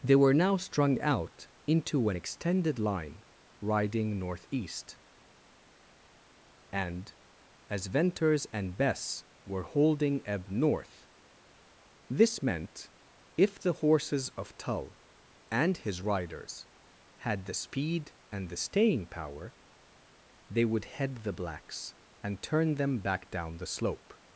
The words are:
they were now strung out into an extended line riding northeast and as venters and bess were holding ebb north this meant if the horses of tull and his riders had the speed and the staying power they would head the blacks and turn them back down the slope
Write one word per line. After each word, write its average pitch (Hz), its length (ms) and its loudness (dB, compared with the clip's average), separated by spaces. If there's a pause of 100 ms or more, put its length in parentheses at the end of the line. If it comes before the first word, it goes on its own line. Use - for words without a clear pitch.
they 135 120 8
were 135 180 8
now 185 240 6
strung 143 440 2
out 117 460 -2 (200)
into 147 420 2
an 92 80 0
extended 160 640 0
line 92 460 -2 (340)
riding 107 580 0
northeast 92 800 -6 (1700)
and 92 420 -4 (560)
as 101 180 -4
venters 156 680 2
and 95 240 -4
bess - 480 -2 (200)
were 95 180 -4
holding 143 600 2
ebb 98 240 -4
north 107 580 -2 (1000)
this 175 320 4
meant 90 500 -4 (460)
if 190 220 2
the 175 140 -2
horses 147 560 2
of - 280 -12
tull 92 400 -6 (540)
and 156 260 2
his 90 240 -6
riders 90 680 -4 (500)
had 104 300 -4
the - 80 -6
speed 156 580 -4 (180)
and 98 200 -4
the 85 60 -8
staying 190 500 2
power 80 480 -10 (920)
they 117 160 2
would 110 200 0
head 135 320 -4
the 107 160 -4
blacks - 640 -8 (280)
and 101 200 -4
turn 156 320 2
them 139 240 0
back 95 320 -4
down 82 260 -6
the 90 100 -8
slope - 520 -4 (160)